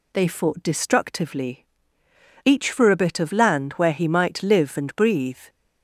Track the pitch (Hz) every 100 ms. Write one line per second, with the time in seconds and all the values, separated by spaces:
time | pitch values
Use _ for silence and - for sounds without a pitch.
0 | _ 196 175 - 165 - - 160 - 151
1 | - - 165 139 127 127 _ _ _ _
2 | _ _ _ _ 262 277 - - 226 185
3 | 180 - 156 202 226 147 139 - 170 147
4 | 165 170 175 - 190 208 143 - 143 -
5 | 220 180 131 123 - _ _ _